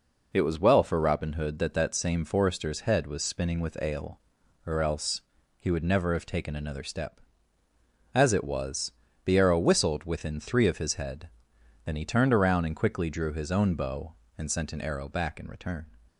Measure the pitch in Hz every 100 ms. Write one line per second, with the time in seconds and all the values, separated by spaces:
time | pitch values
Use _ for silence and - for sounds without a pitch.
0 | _ _ _ 95 78 80 101 127 - 85
1 | 78 76 80 78 76 76 82 - 80 -
2 | 90 85 82 98 95 - 80 76 - 98
3 | 73 73 - - 85 85 82 - 76 73
4 | 80 - _ _ _ _ - 80 78 76
5 | - - _ _ _ _ 95 85 85 98
6 | 87 85 - 87 80 73 73 69 - -
7 | 76 _ _ _ _ _ _ _ _ _
8 | _ 127 135 98 71 67 67 69 - _
9 | _ _ - 95 95 85 110 185 90 76
10 | 85 82 80 76 - 123 104 78 80 -
11 | 69 71 - - _ _ - _ - 76
12 | 78 117 131 113 92 90 82 78 107 -
13 | 82 80 78 78 73 92 104 76 67 67
14 | 82 - _ - 78 - 76 78 78 69
15 | 71 87 80 - - - 90 82 78 -
16 | _